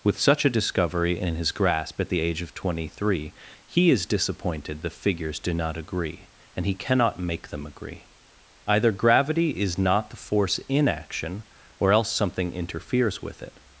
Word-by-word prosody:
With 105 Hz, -, +2 dB
such 145 Hz, +1 st, +5 dB
a -, -, +7 dB
discovery 90 Hz, -7 st, +1 dB
in 85 Hz, -3 st, -2 dB
his 80 Hz, -1 st, 0 dB
grasp 80 Hz, -1 st, 0 dB
at -, -, -3 dB
the -, -, +1 dB
age 85 Hz, +1 st, -1 dB
of 85 Hz, -, -9 dB
twenty 85 Hz, -4 st, -4 dB
three 90 Hz, -5 st, -2 dB, 0.3 s
he 175 Hz, 0 st, +4 dB
is 100 Hz, -9 st, +3 dB
disappointed 75 Hz, -2 st, -2 dB
the -, -, -3 dB
figures 80 Hz, -5 st, -3 dB
do 85 Hz, +2 st, -3 dB
not 80 Hz, -1 st, -3 dB
agree, 85 Hz, +2 st, -6 dB, 0.3 s
and -, -, -3 dB
he 100 Hz, -, +1 dB
cannot 115 Hz, +1 st, +1 dB
make 85 Hz, -2 st, -5 dB
them 75 Hz, 0 st, -8 dB
agree. 75 Hz, -, -13 dB, 0.6 s
Either 105 Hz, +2 st, +4 dB
gravity 140 Hz, -, +4 dB
is 95 Hz, -7 st, -2 dB
not 95 Hz, +3 st, +2 dB
the -, -, -15 dB
force 100 Hz, -2 st, 0 dB
in 140 Hz, +1 st, +3 dB
action, 90 Hz, -3 st, -4 dB, 0.4 s
or 100 Hz, 0 st, +4 dB
else 110 Hz, +1 st, +4 dB
something 90 Hz, -5 st, -1 dB
interferes 90 Hz, +6 st, -2 dB
with -, -, -10 dB
it. -, -, -14 dB
90 Hz, 180 wpm, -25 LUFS, 85-110 Hz, 0.6 s, a